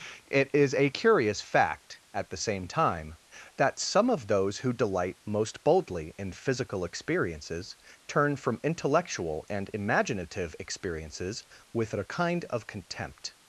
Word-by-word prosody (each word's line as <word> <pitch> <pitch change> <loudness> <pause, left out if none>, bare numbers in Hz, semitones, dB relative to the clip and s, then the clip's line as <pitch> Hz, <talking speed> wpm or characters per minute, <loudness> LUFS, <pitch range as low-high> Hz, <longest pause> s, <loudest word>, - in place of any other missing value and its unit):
It 135 0 +5
is 145 -2 +5
a 140 +1 +5
curious 135 - +4
fact, - - +1
at - - -4
the - - -9
same 90 -3 -2
time, 85 - 0 0.4
that - - +3
some - - +4
of - - 0
those 100 0 +2
who 125 -2 0
delight 90 -5 0
most 105 +1 -2
boldly 145 - +2
in 95 -3 -7
physical 125 -7 -2
experiences 85 0 -3 0.3
turn 145 -1 +3
from 125 -4 -2
intellectual 145 - 0
and 100 -1 -4
imaginative 105 -1 0
experiences 80 -2 -6 0.3
with 110 -2 -2
a 100 -2 -2
kind 175 - -1
of 120 -1 -4
contempt. 100 -4 -9
105 Hz, 140 wpm, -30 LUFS, 90-140 Hz, 0.4 s, It